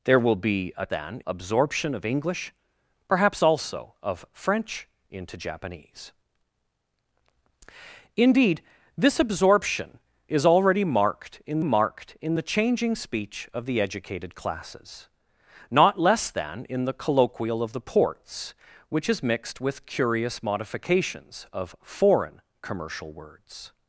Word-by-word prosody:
There 130 0 +7
will 115 -2 +3
be 95 -2 -2
a - - -5
than - - -7
absorption 110 - 0
of 110 - -7
English 145 +9 -3 0.5
perhaps 200 0 +3
also 160 -3 +1
of - - -5
French 215 +3 -3 0.2
into 95 -3 -12
Japanese: 90 -5 -11 2.0
indeed 240 - +5 0.4
this 280 +4 +4
absorption 200 - +3 0.3
is 150 +1 +1
already 190 +4 +6
marked 105 - -1
in 155 +1 -2
marked 110 -9 0
in 160 +1 -2
the 165 0 -2
changing 230 +1 +1
speech 105 - -7
of 120 0 -6
the 125 -5 0
educated 95 -3 -6
classes, - - -10 0.6
not - - +6
less - - +3
than - - -7
in 130 0 -4
the 130 - -2
colloquial 120 -6 +1
of 115 -1 -4
the 130 - -6
ports - - -1 0.3
which 155 +7 -2
is 225 -8 +1
mixed 120 0 -3
with 135 +1 -4
curious 120 -4 -1
modifications 110 - -2
of - - -7
foreign - - +2 0.2
commercial 80 -1 -8
words. - - -17
130 Hz, 125 wpm, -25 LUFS, -, 2.0 s, There